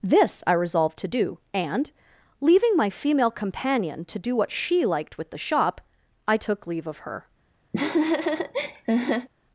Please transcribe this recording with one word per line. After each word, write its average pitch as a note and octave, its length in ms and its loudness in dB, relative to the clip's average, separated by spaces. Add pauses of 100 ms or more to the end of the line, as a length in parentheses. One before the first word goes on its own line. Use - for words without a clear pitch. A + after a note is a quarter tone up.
This B3+ 440 4
I F3+ 60 4
resolved E3+ 460 2
to - 80 -4
do; G3+ 300 -2 (160)
and, F#3 380 -2 (480)
leaving F#4+ 360 4
my A3 140 2
female C#4 400 0
companion G3+ 760 -4
to - 120 -10
do A#3 180 -4
what A3+ 140 0
she - 340 0
liked D#3+ 360 -2
with D#3+ 100 -8
the - 80 -14
shop, A3 420 0 (480)
I A3 100 2
took G#3+ 320 -4
leave E3+ 200 -6
of D#3 120 -10
her. - 300 -12 (2250)